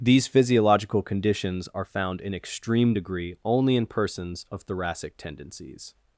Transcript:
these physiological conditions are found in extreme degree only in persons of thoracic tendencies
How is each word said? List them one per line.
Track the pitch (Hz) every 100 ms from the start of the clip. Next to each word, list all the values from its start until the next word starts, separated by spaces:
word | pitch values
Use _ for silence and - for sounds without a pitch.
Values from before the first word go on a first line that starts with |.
these | 120 131
physiological | - 135 123 120 107 104 104 107
conditions | - 101 104 101 95 92 87
are | 95
found | 95 98 92 92
in | 101
extreme | 92 - - - 117 120
degree | 104 90 90 87 90
only | 107 123 131
in | 123
persons | 110 - 101 - 87 85 -
of | 98
thoracic | - 92 87 82 76 -
tendencies | - 76 73 - 71 - - _ _